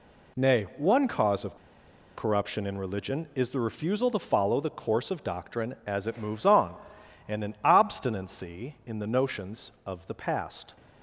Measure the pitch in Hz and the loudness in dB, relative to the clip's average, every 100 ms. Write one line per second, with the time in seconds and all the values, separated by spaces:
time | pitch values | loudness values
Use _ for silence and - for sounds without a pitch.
0 | - - - - 131 123 98 - 156 262 | -20 -20 -12 2 4 4 2 -2 4 4
1 | 269 - 107 101 101 - - - - - | 4 2 2 2 -2 -10 -20 -20 -20 -20
2 | - - 113 104 101 - 98 98 95 101 | -20 -6 2 2 0 -4 -4 -4 -4 -4
3 | 110 139 160 - 123 139 113 - 160 208 | -4 -6 -4 -2 -2 0 -2 -2 -2 0
4 | 247 220 - 110 101 123 151 - - 110 | 0 -2 0 2 4 2 0 -6 0 0
5 | - 175 - 90 - 117 113 135 - 101 | 0 -6 -4 -6 -6 -6 -6 -6 -4 -2
6 | 101 117 107 107 190 208 90 85 - - | -2 -4 -6 0 6 6 4 -6 -18 -20
7 | - - - 107 104 - 147 185 208 - | -20 -20 -6 -4 -4 -2 6 6 6 0
8 | 120 104 95 - 87 85 127 - - 110 | -2 -2 -6 -8 -10 -8 -10 -12 -8 -6
9 | 104 123 135 - 92 110 - _ - 90 | 0 2 0 -2 -8 -10 -14 _ -10 -10
10 | - 113 - 139 85 - - - - - | -10 -6 -2 -2 -4 -10 -18 -20 -20 -20